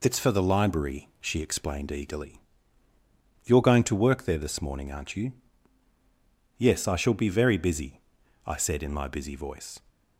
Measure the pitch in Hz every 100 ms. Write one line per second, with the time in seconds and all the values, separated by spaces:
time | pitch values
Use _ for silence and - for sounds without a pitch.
0 | 127 - - 98 92 98 104 82 71 67
1 | - _ - 80 78 - 78 71 71 71
2 | 69 76 71 - _ _ _ _ _ _
3 | _ _ _ _ - 123 127 120 113 101
4 | 120 127 - 80 73 - 73 69 69 71
5 | - 95 123 127 _ _ _ _ _ _
6 | _ _ _ _ _ _ 117 95 - 90
7 | 127 104 110 95 123 98 90 80 80 -
8 | _ _ _ _ - 76 - 76 73 73
9 | 67 69 69 69 71 - - - _ _
10 | _